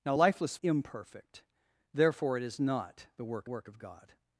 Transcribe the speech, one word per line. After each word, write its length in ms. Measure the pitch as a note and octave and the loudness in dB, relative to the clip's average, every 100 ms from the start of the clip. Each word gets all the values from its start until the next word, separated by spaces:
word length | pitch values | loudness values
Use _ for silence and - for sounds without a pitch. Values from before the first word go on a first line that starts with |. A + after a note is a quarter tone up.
Now 100 | - | 0
lifeless 440 | C#3 F3+ F#3+ D#3 - | 6 6 4 -4 -2
imperfect. 800 | F3 D3+ - A2 - - _ - _ _ _ _ _ | 0 0 -2 -12 -14 -20 _ -20 _ _ _ _ _
Therefore 440 | C#3+ D#3+ - C#3+ B2+ | 4 4 4 -2 -2
it 60 | |
is 160 | B2 G#2+ | -4 0
not 480 | C3+ C3 F2+ - - - | 0 0 -4 -14 -20 -12
the 80 | |
work 240 | A#2 A2+ A#2+ | -8 -8 -8
work 220 | A#2+ G#2 | -10 -10
of 100 | A2 | -16
God. 360 | G2+ E2+ - _ _ | -16 -18 -20 _ _